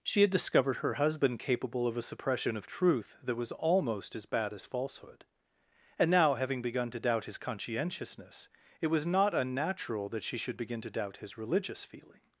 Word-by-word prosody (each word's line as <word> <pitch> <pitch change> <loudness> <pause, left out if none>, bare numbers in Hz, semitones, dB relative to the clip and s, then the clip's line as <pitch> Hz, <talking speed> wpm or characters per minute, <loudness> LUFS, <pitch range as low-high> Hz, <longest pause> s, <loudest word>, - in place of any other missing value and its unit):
She 205 - +5
had 205 - +8
discovered 135 -8 +4
her - - -1
husband 145 -4 +2
capable 125 -1 -1
of 120 - -2
a 120 - -1
suppression 120 -1 -1
of 105 - -8
truth 170 - +1
that 125 - -1
was 120 0 -4
almost 160 - +1
as 110 -2 -7
bad 105 -2 -1
as 100 - -6
falsehood; 130 +1 -7 0.7
and - - +5
now 170 -5 +7
having 130 0 -2
begun 120 0 -2
to 120 - -5
doubt 115 -2 +1
his - - -5
conscientiousness, 125 - -4 0.3
it 160 - +2
was 155 -1 +2
not 195 +4 +3
unnatural 130 - -1
that 110 0 -5
she 120 - 0
should 125 +1 -1
begin 120 -1 -5
to - - -7
doubt 100 -3 -5
his 100 - -7
religious 180 - -1
feeling. - - -20
125 Hz, 190 wpm, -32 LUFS, 115-155 Hz, 0.7 s, had